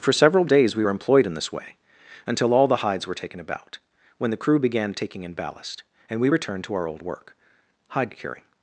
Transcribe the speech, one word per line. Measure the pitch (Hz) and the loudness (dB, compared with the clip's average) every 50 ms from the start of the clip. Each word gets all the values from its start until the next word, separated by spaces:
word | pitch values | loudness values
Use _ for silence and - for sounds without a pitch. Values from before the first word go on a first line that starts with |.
For | - 139 | 2 2
several | 127 - 151 156 170 185 175 | 4 6 6 6 6 4 4
days, | 151 135 143 127 104 104 | 4 6 6 6 4 2
we | 110 | 0
were | 107 101 | 0 0
employed | 98 95 - - 135 139 117 | 0 0 2 4 4 4 4
in | 98 80 | 2 -2
this | 78 - - | -6 -8 -8
way, | - - - - - _ _ _ _ _ _ - - - _ | -8 -10 -12 -12 -20 _ _ _ _ _ _ -20 -20 -14 _
until | - 120 - 127 117 120 | -6 -2 0 2 4 4
all | 127 139 131 | 4 6 4
the | 127 - | 2 0
hides | - 104 98 92 - | 0 -2 -2 -4 -6
were | 95 90 | -8 -8
taken | - - - - 90 | -8 -10 -12 -12 -14
about, | 82 - - - - _ - - _ _ _ _ _ _ _ | -10 -10 -10 -12 -12 _ -20 -20 _ _ _ _ _ _ _
when | _ 127 117 | _ -2 -2
the | 110 | -2
crew | 104 - 147 151 151 | 0 2 2 2 4
began | 131 120 113 113 107 104 95 | 2 2 0 0 -2 -4 -4
taking | - 110 101 - 98 90 | -6 -8 -8 -8 -12 -12
in | 87 | -10
ballast, | 85 - 87 73 71 - - - - - _ _ _ _ _ _ | -10 -8 -10 -10 -10 -12 -16 -16 -16 -16 _ _ _ _ _ _
and | 113 113 | -2 0
we | 123 | 0
returned | 139 160 160 - - 101 92 90 | 0 0 0 -2 -6 -8 -8 -6
to | - 107 | -6 -6
our | 95 87 | -4 -4
old | 80 78 78 | -6 -8 -8
work, | 80 90 76 - _ - _ _ _ _ _ _ _ _ _ _ _ _ | -8 -10 -10 -10 _ -20 _ _ _ _ _ _ _ _ _ _ _ _
hide | - 139 123 107 - | -4 -4 -4 -4 -8
curing. | - - 73 60 - _ _ _ _ | -12 -12 -12 -12 -12 _ _ _ _